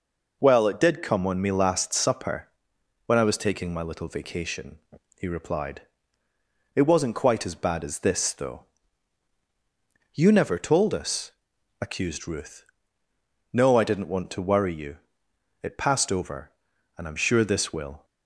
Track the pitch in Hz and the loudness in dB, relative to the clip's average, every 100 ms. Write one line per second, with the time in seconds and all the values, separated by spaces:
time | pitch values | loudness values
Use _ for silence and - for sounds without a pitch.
0 | _ _ _ _ 135 123 107 98 165 165 | _ _ _ _ 6 6 4 4 2 2
1 | - 104 92 92 98 95 95 90 - - | -2 0 0 0 0 2 2 0 -4 -2
2 | - 127 - - - _ _ _ _ _ | -2 -2 -6 -8 -10 _ _ _ _ _
3 | - 117 107 101 104 92 90 85 82 82 | 0 2 4 2 -2 -2 -6 -6 -6 -8
4 | 82 - - 90 82 - 69 78 _ - | -8 -8 -8 -8 -6 -8 -12 -20 _ -20
5 | _ _ 92 85 - 82 69 69 _ _ | _ _ -6 -6 -4 -4 -4 -10 _ _
6 | _ _ _ _ _ _ _ - 143 170 | _ _ _ _ _ _ _ 0 4 2
7 | 135 107 131 110 92 80 90 82 76 - | 2 0 0 0 -4 -4 -4 -4 -6 -2
8 | 101 90 - - 67 62 _ _ _ _ | 0 0 -4 -6 -10 -10 _ _ _ _
9 | _ _ _ _ _ _ _ _ _ _ | _ _ _ _ _ _ _ _ _ _
10 | _ - 180 214 - 87 - 160 208 85 | _ 2 4 6 2 -4 2 2 2 -2
11 | - - - _ _ _ _ _ - - | -4 -8 -8 _ _ _ _ _ -12 -6
12 | 90 78 - 80 - - _ _ _ _ | -6 -6 -8 -10 -10 -20 _ _ _ _
13 | _ _ _ _ _ 117 131 120 107 98 | _ _ _ _ _ 2 6 6 4 0
14 | 82 92 85 - 90 101 98 78 73 73 | -2 -4 -4 -6 2 2 2 -4 -10 -14
15 | _ _ _ _ _ _ - - 143 135 | _ _ _ _ _ _ -12 -2 0 0
16 | - 92 85 69 71 _ _ _ _ - | 0 -4 -4 -12 -14 _ _ _ _ -12
17 | 85 76 - 117 104 98 - 80 71 71 | -10 -4 2 2 2 0 -2 -6 -8 -14
18 | _ _ | _ _